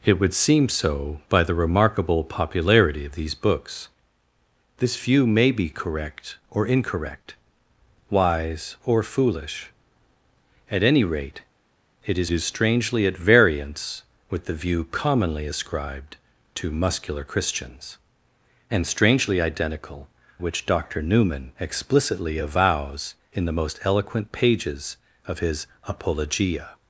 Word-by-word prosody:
It 100 -4 +4
would 95 -2 +2
seem 150 -2 +5
so 75 - -2
by 95 -3 +6
the 90 - -2
remarkable 85 0 +2
popularity 75 -2 +3
of 70 - -13
these 80 +1 -5
books. - - -2 0.9
This 125 -1 0
view 130 0 +3
may 115 +4 +5
be 95 -10 -2
correct 75 -2 -8
or 105 +1 -1
incorrect, 85 - -3 0.7
wise 80 -5 0
or 115 -2 +2
foolish; 125 0 -2 1.0
at 100 - 0
any 130 +4 +6
rate, 75 -7 -5 0.6
it - - -1
is 90 -2 -1
is 85 -2 -1
strangely 115 +1 +1
at 95 0 -2
variance 85 -8 +4 0.3
with - - -6
the - - -3
view 85 +1 -2
commonly 85 - -1
ascribed 70 -1 -7 0.4
to - - -5
"Muscular 80 -3 -3
Christians," - - -4 0.7
and 85 - 0
strangely 105 -1 +3
identical 80 -4 -4 0.3
which - - -4
Doctor - - -1
Newman 80 - +1
explicitly 90 - 0
avows 75 -3 0 0.2
in - - -3
the 80 -1 -3
most 80 -1 -3
eloquent 105 +2 -1
pages 100 - 0 0.3
of - - -7
his 80 -4 -3 0.2
"Apologia." 80 +4 -3
85 Hz, 120 wpm, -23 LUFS, 75-110 Hz, 1.0 s, by